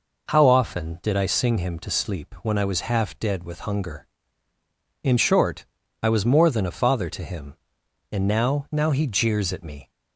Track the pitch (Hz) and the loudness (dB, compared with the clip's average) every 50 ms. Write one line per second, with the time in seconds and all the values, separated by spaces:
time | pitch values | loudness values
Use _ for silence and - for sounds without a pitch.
0 | _ _ _ _ _ - - 151 151 131 127 131 123 - - 90 80 82 80 - | _ _ _ _ _ 0 4 6 6 6 6 4 2 0 -4 -6 -6 -6 -8 -4
1 | - 110 95 98 98 95 - - - 123 117 104 87 90 85 80 - 85 - - | -2 0 0 0 0 0 0 0 0 0 0 0 -2 -4 -6 -6 -6 -6 -6 -4
2 | - - 101 85 76 _ - - - 113 104 101 101 98 95 - - - 120 117 | -4 -4 -4 -6 -6 _ -16 -6 -2 0 2 2 2 0 0 -4 -2 -2 0 0
3 | 110 - - _ - 107 98 87 85 85 85 - - 107 101 104 92 85 76 - | 0 -2 -4 _ -2 -2 -2 -2 -4 -10 -10 -8 -4 -2 -2 -2 -2 -4 -8 -10
4 | - _ _ _ _ _ _ _ _ _ _ _ _ _ _ _ _ _ _ _ | -14 _ _ _ _ _ _ _ _ _ _ _ _ _ _ _ _ _ _ _
5 | - 139 123 120 - - 190 196 123 87 80 - - _ _ _ _ _ _ _ | 0 2 2 2 4 4 4 4 4 2 -2 -8 -16 _ _ _ _ _ _ _
6 | - 110 113 107 98 117 135 156 170 160 120 110 98 87 - - 123 123 135 117 | 0 0 0 2 2 4 4 6 4 4 2 0 -2 -2 -2 0 0 0 2 0
7 | 92 80 - - 82 76 87 82 71 71 - _ _ _ _ _ _ _ _ _ | -2 -6 -6 -8 -8 -8 -8 -8 -8 -12 -16 _ _ _ _ _ _ _ _ _
8 | _ _ - 98 98 98 107 110 117 127 143 147 139 _ - 151 151 160 143 135 | _ _ -2 0 0 2 2 2 2 0 0 -2 -4 _ -2 0 0 2 2 0
9 | 156 127 104 - 117 113 107 107 98 85 92 - - 78 73 71 - _ _ _ | 0 0 -2 0 0 0 0 0 0 -2 -4 -6 -8 -12 -12 -12 -14 _ _ _
10 | _ _ _ | _ _ _